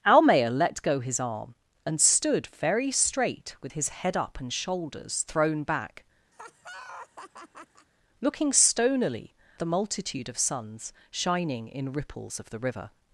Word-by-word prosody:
Almayer 295 - +7
let 135 +9 -1
go 140 - 0
his 130 -1 -3
arm 120 -1 -7 0.3
and 160 -2 -2
stood 305 - +6
very 265 +4 0
straight 255 -3 +1
with 135 -1 -13
his 145 -1 -2
head 185 +2 -5
up 190 - -4
and 125 -2 -9
shoulders 175 -1 -4
thrown 155 -1 0
back, - - -5 2.2
looking 285 0 -1
stonily 245 0 +4 0.3
the 170 - -4
multitude 175 - -4
of 125 - -12
suns 110 -5 -3 0.2
shining 165 -11 -3
in 135 +1 -8
ripples 145 -2 -9
of - - -22
the 115 - -11
river. 130 +1 -7
150 Hz, 130 wpm, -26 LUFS, 130-200 Hz, 2.2 s, Almayer